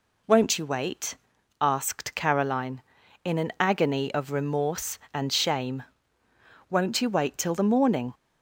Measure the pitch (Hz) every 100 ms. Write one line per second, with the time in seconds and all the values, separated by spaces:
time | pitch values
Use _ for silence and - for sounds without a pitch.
0 | _ _ - 220 214 - 147 131 156 -
1 | - - _ _ _ _ 143 135 - -
2 | - - 160 143 139 131 127 131 _ _
3 | _ _ 180 160 160 - 185 196 151 139
4 | 135 147 135 143 143 147 147 139 - -
5 | - 147 139 - 175 143 127 131 - _
6 | _ _ _ _ _ - _ 185 190 233
7 | 247 190 143 - 175 170 202 247 269 160
8 | 123 - _ _